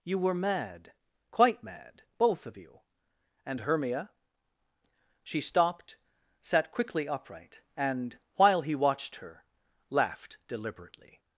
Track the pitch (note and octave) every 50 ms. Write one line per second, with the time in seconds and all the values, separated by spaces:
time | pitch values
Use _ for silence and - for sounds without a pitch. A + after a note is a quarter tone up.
0 | _ E3+ F#3 F#3+ F3+ F#3 F3+ F3+ F#3 G3+ G3 E3+ A#2+ G2 F2 E2+ E2+ - _ _
1 | _ _ _ _ _ _ - - A#3 B3+ G#3+ - - - F#2 - B1+ A#1+ _ -
2 | _ _ _ _ A#3 A#3 F#3 - - A#2+ G#2 G2 F2 C#2+ - - _ _ _ _
3 | _ _ _ _ _ _ _ _ _ C3+ C3+ B2+ G#2 C3+ D#3+ D#3 C#3 B2 A#2+ C#3
4 | F#3+ - _ _ _ _ _ _ _ _ _ _ _ _ _ _ - _ _ _
5 | _ _ _ _ _ - - D#3 - - - F3+ E3+ E3+ F3 - - - - _
6 | _ _ _ _ _ _ _ _ - - - D#3+ D#3+ - - - A#3 A#3 - E3
7 | D3 C#3+ D3 C3+ _ - F2+ E2 F2 _ - - _ _ _ - C#3 C3+ C3 B2+
8 | B2 A#2+ - - _ _ _ - F#3+ G3+ F#3+ F3 C#3 D3+ D3+ C3+ C#3+ C#3+ C3+ -
9 | - - - - F#2+ E2+ E2 - _ _ _ _ _ _ _ _ _ _ C3 C#3+
10 | B2 G2 - - - - - _ _ - B2 A2 G#2+ G#2+ - - F2 - - _
11 | - - - _ _ _ _